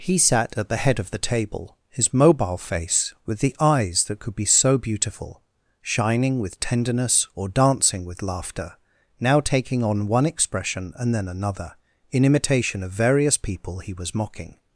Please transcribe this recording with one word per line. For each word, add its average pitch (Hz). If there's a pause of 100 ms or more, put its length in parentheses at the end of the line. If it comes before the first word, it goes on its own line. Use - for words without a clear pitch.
He 185
sat 117
at 107
the 110
head 127
of 104
the -
table, 104 (100)
his -
mobile 127
face, - (140)
with 110
the 135
eyes 127
that -
could -
be 104
so 135
beautiful, - (360)
shining 123
with 95
tenderness 120
or 95
dancing 131
with 90
laughter, 90 (420)
now 135
taking 131
on 104
one 120
expression 95
and 120
then 104
another, 90 (340)
in 131
imitation 135
of 95
various 135
people 92
he 95
was 87
mocking. 92 (180)